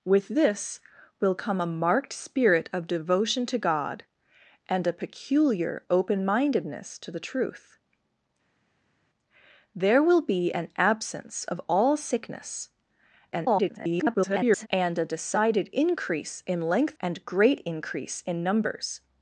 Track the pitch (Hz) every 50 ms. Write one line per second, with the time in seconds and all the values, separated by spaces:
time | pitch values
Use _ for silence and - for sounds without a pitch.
0 | _ 185 190 196 196 - 220 294 320 233 208 208 - - - - _ - - -
1 | - _ _ _ 208 190 185 - - 220 196 185 175 170 165 165 165 170 185 247
2 | - - - - - - _ 269 254 208 175 160 156 - - 185 165 165 175 165
3 | 156 175 185 185 220 214 - 247 247 233 254 233 - 180 156 151 139 - 131 -
4 | - _ _ _ _ _ _ - - - _ _ _ - 185 185 165 175 165 -
5 | - - - - - - 269 294 311 285 220 170 170 - - - _ _ 180 180
6 | 185 - 208 190 190 196 202 233 285 294 262 190 151 147 135 - - - - -
7 | - - 170 170 - - - 262 226 - - - _ _ - _ _ _ _ _
8 | _ _ _ _ _ _ _ _ _ _ _ _ _ _ _ _ _ _ _ _
9 | _ _ _ _ _ _ _ _ _ - - _ _ _ _ 180 185 196 226 269
10 | 302 339 349 339 285 - 196 180 175 170 - 170 170 - _ - 180 202 220 220
11 | - - - - - - - - - - 175 165 - - 165 185 226 269 302 294
12 | - - - 226 220 - - - - - - - - _ _ _ _ _ _ _
13 | _ _ _ _ _ _ - 165 156 262 214 185 196 175 - - - 170 170 175
14 | 302 269 226 - - 190 196 - 254 240 202 - 214 - - 190 180 175 170 170
15 | 165 156 160 160 - - - 214 214 226 214 208 170 - - 262 302 349 349 -
16 | - - 175 147 - - - - _ - 180 170 165 165 175 220 294 294 - _
17 | - 175 165 180 _ - 185 185 208 254 285 - - 175 160 160 - - - 151
18 | 131 - - - - - 170 170 170 180 202 220 214 - - - - - - -
19 | _ _ _ _